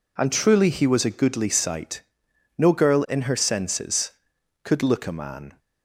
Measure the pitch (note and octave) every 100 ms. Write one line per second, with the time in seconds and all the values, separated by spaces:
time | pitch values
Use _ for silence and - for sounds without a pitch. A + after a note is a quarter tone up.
0 | _ - C3+ - A3 G#3 F#3+ - C3+ B2
1 | A#2 - C3+ B2 G#2+ - - E2 - -
2 | _ _ _ _ _ - E3 D#3 D3 C#3+
3 | - C#3 B2+ B2 - G#2 F#2 - - -
4 | - _ _ _ _ _ - D3 C3+ A#2+
5 | - E2 C#2+ C2+ C#2+ _ _ _